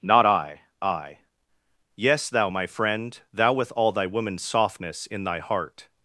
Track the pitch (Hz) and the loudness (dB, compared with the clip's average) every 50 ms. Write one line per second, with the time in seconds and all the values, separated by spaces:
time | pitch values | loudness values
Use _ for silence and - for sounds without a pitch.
0 | - 95 107 120 110 104 101 87 76 73 76 - _ _ _ _ - 98 90 80 | 4 6 6 8 8 6 4 2 0 -6 -14 -20 _ _ _ _ -4 -4 -4 -4
1 | 73 71 76 _ _ _ _ _ _ _ _ _ _ _ _ _ _ _ _ - | -8 -12 -18 _ _ _ _ _ _ _ _ _ _ _ _ _ _ _ _ -2
2 | 107 131 147 147 - - 120 113 107 95 101 95 92 90 - - 110 107 107 110 | 2 2 2 2 -2 -2 0 0 0 0 0 -4 -6 -6 -4 -2 -2 0 0 -2
3 | 113 120 - - _ _ - 98 113 120 131 131 123 - - 117 113 110 95 104 | -6 -10 -14 -18 _ _ -2 2 2 2 2 2 -2 -2 0 2 2 2 2 0
4 | 95 90 98 113 113 107 92 87 - - - 113 110 98 - - 87 82 80 - | -4 -2 -2 -4 -4 -4 -6 -6 -8 -2 0 2 2 2 -2 -8 -12 -12 -10 -12
5 | - - 113 101 95 92 85 85 82 - 107 95 82 69 _ - - _ _ _ | -12 -10 -10 -8 -6 -6 -6 -6 -4 -4 -4 -4 -4 -6 _ -20 -20 _ _ _